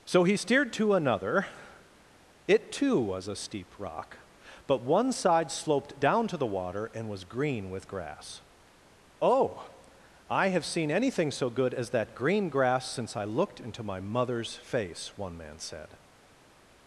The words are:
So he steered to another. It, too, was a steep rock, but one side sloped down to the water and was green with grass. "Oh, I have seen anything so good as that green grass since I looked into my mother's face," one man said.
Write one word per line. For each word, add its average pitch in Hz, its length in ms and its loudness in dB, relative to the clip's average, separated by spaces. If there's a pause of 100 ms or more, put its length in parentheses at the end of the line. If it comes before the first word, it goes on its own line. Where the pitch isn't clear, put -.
So 180 180 6
he 190 120 4
steered 233 420 2
to 208 200 2
another. 135 520 2 (1000)
It, - 260 4
too, 262 260 2
was 95 300 -2
a 98 80 -6
steep - 420 -12
rock, 82 400 -10 (480)
but 127 160 2
one 208 300 4
side 165 380 2
sloped - 500 -2
down 202 280 4
to 175 80 -4
the 139 100 0
water 98 480 -4
and 113 140 -6
was 98 160 -8
green 117 440 -4
with 95 180 -8
grass. - 540 -10 (800)
"Oh, 226 480 2 (640)
I 160 180 4
have 180 160 2
seen 156 260 0
anything 185 400 2
so 127 200 0
good 127 240 2
as 120 160 -4
that 107 240 0
green 180 340 0
grass 131 400 2
since - 280 -6
I 104 80 -2
looked 120 360 -2
into 117 220 -10
my 98 180 -6
mother's 117 540 -2
face," - 640 -6
one 90 200 -8
man 78 220 -14
said. - 400 -14 (880)